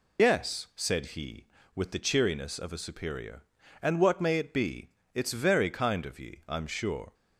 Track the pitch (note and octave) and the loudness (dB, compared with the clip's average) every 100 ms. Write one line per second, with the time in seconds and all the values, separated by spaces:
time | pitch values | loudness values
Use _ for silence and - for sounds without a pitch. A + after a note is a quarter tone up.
0 | _ - A#3 D3+ - - - - - F2 | _ 4 4 4 0 -8 -10 -6 0 0
1 | C#2 E2 C#2 A1+ _ _ _ - F#2 - | 0 -8 -8 -10 _ _ _ -4 -2 -2
2 | - C#3 A2+ D2 C#2+ - E2+ E2+ - - | 2 4 4 0 -6 -8 -8 -8 -10 -8
3 | D#2+ C2+ A1 B1 _ _ - - D3+ E3 | -6 -6 -10 -14 _ _ -20 -4 -2 4
4 | F#3 F3+ E3 D#3+ D3+ C#3 F#2+ A#1+ - _ | 4 4 2 0 0 0 0 -2 -14 _
5 | _ B2 - A#2 D#3+ F#3+ F#2 - B2 G2 | _ -4 -4 0 2 4 2 2 0 0
6 | C#2+ - B1 - - D#2+ D2+ - G#2+ C#2 | -4 -10 -14 -16 -6 -6 -4 -4 -2 -2
7 | G1+ _ _ | -8 _ _